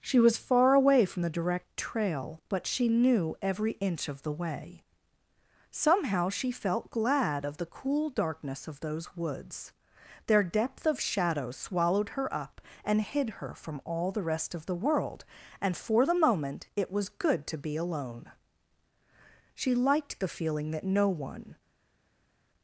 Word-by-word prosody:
She 255 - +4
was 235 -1 +7
far 255 +1 +5
away 275 -4 +7
from 180 -1 -4
the 170 - 0
direct 175 +2 -3
trail, 160 - -3
but 190 -3 -2
she 245 -2 +1
knew 230 -7 +4
every 205 +3 0
inch 185 -6 -2
of 140 -2 -8
the 150 - -3
way. 165 +2 -6 0.9
Somehow 210 - +3
she 250 +6 -1
felt 215 -2 -2
glad 230 - +1
of 145 +1 -5
the 175 - -4
cool 290 - -2
darkness 160 - -4
of 150 -3 -10
those 160 +3 -6
woods. 170 -1 -6 0.5
Their 210 -2 +6
depth 215 - -2
of 305 -5 +2
shadow 165 -9 0
swallowed 180 +7 0
her 270 -1 -3
up - - -6 0.2
and 210 0 +3
hid 260 +2 -1
her - - -9
from 150 -4 -9
all 170 +3 -2
the 205 -1 -3
rest 160 +1 -2
of 165 0 -8
the 180 - -1
world, 290 - -1 0.3
and, 190 -3 0
for 230 +3 +3
the 345 +2 +2
moment, 175 - +2
it 195 -2 -1
was 205 0 -1
good 300 - 0
to 160 - -4
be 150 +1 -5
alone. 145 -8 -5 1.2
She 255 -2 0
liked 280 +4 +2
the 190 - 0
feeling 155 -2 -3
that 155 +2 -4
no 200 +1 +3
one 155 -8 -5
190 Hz, 160 wpm, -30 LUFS, 160-240 Hz, 1.2 s, was